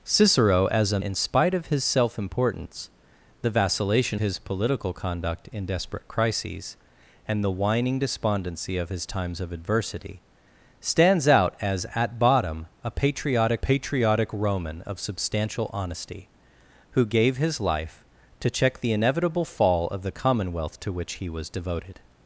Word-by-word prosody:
Cicero 110 - +6
as 110 -2 +2
a 100 - +1
in 100 -1 -5
spite 180 - +3
of 180 -3 -2
his 145 -4 0
self 120 -4 +2
importance, 105 +3 -3 0.5
the 120 - +1
vacillation 105 +1 +2
his 105 -3 -1
political 100 -1 -2
conduct 85 -3 -5
in 100 -4 -7
desperate 90 -3 -6
crises, 110 -1 -2 0.5
and 105 -1 -1
the 100 - +1
whining 115 +7 0
despondency 95 -8 -2
of 85 -2 -3
his 85 -2 -5
times 90 -1 -5
of 90 -1 -7
adversity, 100 +6 -4 0.6
stands 170 -3 +5
out 145 - +6
as 95 -3 -2
at 115 0 -1
bottom 115 -11 +3 0.2
a 115 - -3
patriotic 125 -5 +1
patriotic 120 -5 +1
Roman 95 -6 -3
of 100 -2 -9
substantial 105 +2 -2
honesty, 90 -4 -7 0.6
who 125 -2 +3
gave 115 +4 +3
his 155 -5 0
life 80 -4 -3 0.4
to - - +1
check 130 -1 +1
the 115 -3 0
inevitable 165 +10 +1
fall 85 - +2
of 100 -1 -6
the 95 -1 -5
commonwealth 90 - -1
to 100 - -4
which 90 -1 -6
he 95 -3 -7
was 80 -1 -7
devoted. 90 0 -7
105 Hz, 150 wpm, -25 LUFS, 90-120 Hz, 0.6 s, Cicero